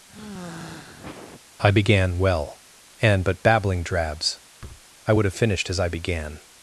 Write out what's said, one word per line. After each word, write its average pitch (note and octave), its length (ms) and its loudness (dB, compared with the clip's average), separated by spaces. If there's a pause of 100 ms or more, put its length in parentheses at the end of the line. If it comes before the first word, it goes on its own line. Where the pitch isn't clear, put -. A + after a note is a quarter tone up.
(1600)
I G#2 80 6
began G2 460 4
well; F2+ 460 0 (400)
and, G2+ 200 4
but F2+ 200 -2
babbling G2+ 400 2
drabs, D#2+ 560 -4 (680)
I A2+ 80 4
would G#2+ 140 4
have F#2+ 80 0
finished G#2+ 360 0
as F#2 120 -2
I F2+ 80 0
began!" E2 500 -6 (240)